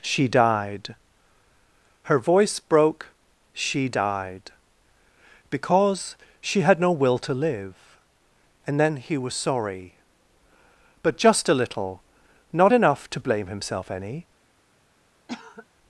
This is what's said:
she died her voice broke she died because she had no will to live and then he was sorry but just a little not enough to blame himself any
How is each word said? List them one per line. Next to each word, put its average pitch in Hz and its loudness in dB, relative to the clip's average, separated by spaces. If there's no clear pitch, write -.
she - -2
died 104 0
her 151 2
voice 190 2
broke 156 2
she - -4
died 98 -4
because 190 0
she - -2
had 170 4
no 180 2
will 131 2
to - -6
live 117 -6
and 143 -2
then 151 2
he 135 -6
was 127 -6
sorry 101 -6
but 165 0
just - 4
a 180 2
little 107 -4
not 190 4
enough 180 2
to - -10
blame 104 -2
himself 98 -8
any 104 -10